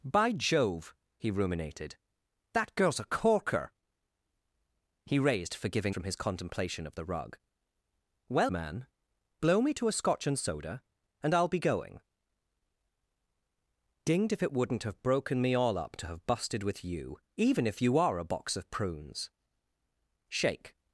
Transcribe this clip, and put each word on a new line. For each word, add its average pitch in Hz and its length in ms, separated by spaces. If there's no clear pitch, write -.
"By 214 280
Jove," 120 640
he 113 100
ruminated, 85 640
"that 220 200
girl's 180 260
a 110 40
corker!" - 680
He 143 140
raised 120 340
forgiving 101 420
from 90 120
his 95 120
contemplation 90 720
of 71 80
the 87 100
rug. 80 340
"Well, 170 240
man, 87 380
blow 180 220
me 294 120
to 233 140
a 208 60
Scotch - 320
and 143 120
soda, 78 440
and 156 100
I'll 175 140
be 175 120
going. 85 420
Dinged 202 300
if - 80
it 175 100
wouldn't 123 320
have - 180
broken 131 380
me 127 140
all 123 240
up - 200
to - 100
have 82 180
busted 113 380
with 101 200
you, 82 340
even 220 280
if 104 140
you 123 180
are 151 200
a 85 80
box - 320
of - 120
prunes. 78 600
Shake." - 480